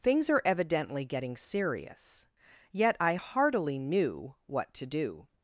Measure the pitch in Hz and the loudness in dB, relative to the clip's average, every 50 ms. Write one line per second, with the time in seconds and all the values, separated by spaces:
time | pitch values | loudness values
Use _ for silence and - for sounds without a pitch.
0 | - 247 269 311 302 - 302 269 - 180 185 175 180 156 170 156 151 - 143 139 | 4 4 4 4 4 4 2 4 4 2 2 2 2 2 2 0 0 -2 -4 -6
1 | 139 127 143 127 131 123 123 - - - - 202 196 170 123 85 - - 127 - | -4 -4 -4 -4 -4 -4 -6 -6 -6 -4 -2 -2 0 0 -2 -4 -6 -10 -10 -10
2 | - - - - - _ _ _ _ - - - _ _ - 190 220 226 220 - | -8 -8 -8 -8 -12 _ _ _ _ -20 -20 -20 _ _ -2 2 2 2 2 2
3 | - - - 180 - - - 262 277 294 247 202 160 143 139 135 135 139 170 196 | 0 0 0 0 -6 -4 0 2 2 4 2 2 0 0 -2 -2 -2 0 2 2
4 | 175 123 85 69 82 131 - _ _ - 139 131 92 _ - - 135 127 147 156 | 2 2 0 -4 -10 -12 -16 _ _ -4 -4 -4 -4 _ -8 -10 -10 -4 -2 -2
5 | 151 110 82 76 - _ _ _ | -2 -2 -4 -8 -18 _ _ _